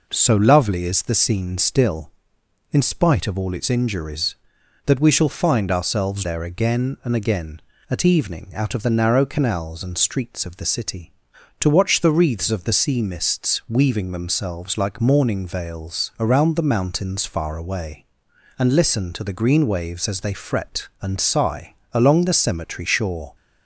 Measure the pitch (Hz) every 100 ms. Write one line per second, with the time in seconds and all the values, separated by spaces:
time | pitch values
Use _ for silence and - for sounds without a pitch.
0 | _ - - 107 107 151 107 90 87 87
1 | - 117 - 104 90 90 - - 120 80
2 | 78 _ _ _ _ _ _ 147 - -
3 | 170 120 - 92 95 92 - 123 123 98
4 | 78 78 - - _ _ _ _ - 131
5 | 151 - 151 - 175 120 95 90 - 110
6 | 95 98 90 82 85 87 113 120 127 -
7 | 120 117 104 95 80 78 _ _ _ 127
8 | 180 175 113 82 90 90 107 113 117 113
9 | 113 123 139 - 131 90 80 80 92 87
10 | - - 117 - 87 - 92 - - 87
11 | 80 _ _ - - _ 156 151 190 -
12 | 170 156 170 110 - 107 90 110 - 127
13 | 104 87 - - - - - 117 139 107
14 | 92 90 87 - 98 85 92 - 98 -
15 | 117 143 127 101 90 92 85 82 80 -
16 | - - 113 131 160 160 151 107 92 -
17 | 95 95 - 87 82 82 82 95 80 73
18 | _ _ _ _ _ - 127 147 165 110
19 | 90 - 98 92 117 156 135 92 85 87
20 | - 92 107 98 - 113 - - - _
21 | 98 95 - 151 107 76 - _ _ 120
22 | 127 160 180 170 - 85 82 - 87 -
23 | 101 85 71 - _ _